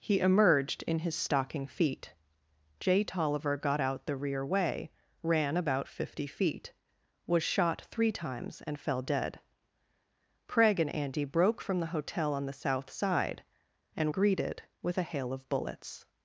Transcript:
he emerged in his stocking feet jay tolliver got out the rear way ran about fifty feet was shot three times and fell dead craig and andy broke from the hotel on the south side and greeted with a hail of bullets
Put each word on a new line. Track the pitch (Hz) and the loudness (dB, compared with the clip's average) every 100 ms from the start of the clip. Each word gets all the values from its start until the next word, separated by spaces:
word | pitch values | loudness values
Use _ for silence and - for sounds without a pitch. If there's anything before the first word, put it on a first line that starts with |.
he | - 202 | 2 4
emerged | 185 185 208 143 139 - - | 6 6 6 6 2 -4 -2
in | 160 | -2
his | 165 | -2
stocking | - - 139 131 143 135 | -4 0 0 0 -6 -6
feet | - 156 131 - - _ _ _ _ _ _ | 0 0 0 -12 -20 _ _ _ _ _ _
jay | - 185 | 0 2
tolliver | 202 185 151 147 151 | 0 -2 0 0 0
got | 143 147 147 | 0 0 0
out | 131 135 - | 0 -2 -4
the | |
rear | 135 139 135 | -4 -2 -2
way | 139 196 165 - - _ _ _ | 0 0 0 -2 -8 _ _ _
ran | 165 160 143 | 0 2 2
about | 165 156 135 - | 0 0 -2 -2
fifty | - 143 - 143 | -6 -6 -4 -6
feet | - 180 - - _ _ _ _ _ - | 0 0 0 -14 _ _ _ _ _ 0
was | 170 | 0
shot | - - 175 - | 2 0 0 0
three | - - 226 | -8 0 0
times | 202 151 123 - - | 0 -6 -6 -8 -8
and | - 147 | -8 -4
fell | - 131 | -2 -2
dead | 131 139 78 - _ _ _ _ _ _ _ _ _ _ - | 0 0 -2 -6 _ _ _ _ _ _ _ _ _ _ -4
craig | - 226 175 | 2 4 4
and | 151 | 0
andy | 151 143 135 139 | 0 -2 -2 0
broke | 160 190 220 | 4 2 2
from | - 185 | -2 0
the | 165 | 0
hotel | 165 - - 151 | -2 -4 -2 0
on | 143 139 | 0 -4
the | |
south | 139 143 135 139 | -4 -2 -2 -4
side | - 196 160 80 - - _ _ _ _ | -4 0 0 0 -4 -14 _ _ _ _
and | - 151 | -2 0
greeted | 165 208 190 147 - - _ | 2 2 2 -2 -6 -12 _
with | 175 180 | -2 -2
a | |
hail | 170 147 127 | -2 -2 -4
of | 135 _ | -6 _
bullets | 131 120 - - - - _ | -2 -2 -8 -14 -16 -18 _